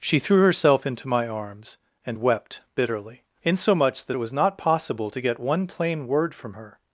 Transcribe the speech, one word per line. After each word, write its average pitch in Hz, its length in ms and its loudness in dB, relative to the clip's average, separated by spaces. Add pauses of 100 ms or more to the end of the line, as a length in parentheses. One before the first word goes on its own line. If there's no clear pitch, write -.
She - 160 0
threw 190 240 4
herself 156 460 4
into 131 200 -8
my 120 200 0
arms, 107 500 -10 (280)
and 117 120 -8
wept 113 460 -2 (160)
bitterly, 113 480 -4 (180)
insomuch 170 640 2
that 127 100 -4
it 131 60 -2
was 117 140 -4
not 175 260 0
possible 123 520 -2
to 131 120 -8
get 120 180 0
one 160 300 -2
plain 160 400 -6
word 156 260 0
from 107 200 -14
her. 107 240 -18 (160)